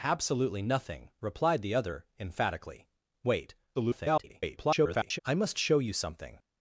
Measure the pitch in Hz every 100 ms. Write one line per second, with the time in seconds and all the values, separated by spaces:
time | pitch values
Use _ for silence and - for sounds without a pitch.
0 | 139 170 - 127 127 98 104 131 - 73
1 | - _ 107 - 165 151 101 117 101 73
2 | _ _ 95 - 110 82 - - _ _
3 | _ _ 123 101 67 - _ - 113 -
4 | 113 156 - - 82 - 147 - 147 98
5 | - - - 160 208 - - 151 120 -
6 | 82 78 65 - _ _